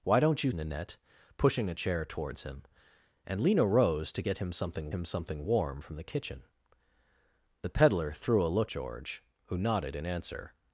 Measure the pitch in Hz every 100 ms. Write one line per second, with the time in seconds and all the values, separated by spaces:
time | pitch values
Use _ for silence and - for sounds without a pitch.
0 | - 113 151 151 139 87 78 76 85 -
1 | _ _ _ - 139 - 101 87 98 85
2 | 78 - 73 71 73 69 - _ _ _
3 | _ _ - 95 147 208 107 113 101 78
4 | 78 - 98 95 90 90 90 90 76 92
5 | 85 92 82 76 76 113 76 69 - 76
6 | - 71 - - - _ _ _ _ _
7 | _ _ _ _ _ _ 90 - 151 92
8 | 76 - - 110 85 92 113 73 64 58
9 | - - _ _ _ 90 107 107 71 69
10 | 82 87 - - - _ _